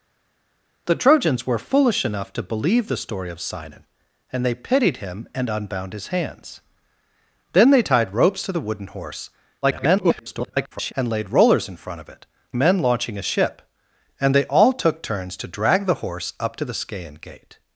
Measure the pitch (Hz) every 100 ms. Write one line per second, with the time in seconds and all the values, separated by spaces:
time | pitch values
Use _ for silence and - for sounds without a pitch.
0 | _ _ _ _ _ _ _ _ - 165
1 | 254 302 202 127 - 117 - 180 - -
2 | 117 104 98 - 98 110 139 233 208 127
3 | - 98 90 85 - 87 78 76 _ _
4 | _ _ _ 127 123 117 - 269 220 131
5 | 95 92 - 135 123 107 101 95 95 104
6 | - 180 131 - - - _ _ _ _
7 | _ _ _ _ _ - 247 277 - 127
8 | 110 101 165 - - 170 110 101 98 101
9 | 80 - - _ _ _ 135 - 147 196
10 | 170 - - - - 143 - - - -
11 | 120 110 98 127 233 135 - 90 - 82
12 | 78 69 - _ _ 120 151 196 131 120
13 | - 101 - - 175 - _ _ _ _
14 | _ _ 139 139 139 143 233 262 165 -
15 | - 101 92 - 95 95 110 185 196 151
16 | 95 87 - _ 117 - 131 113 - 98
17 | 82 76 - 76 _ - _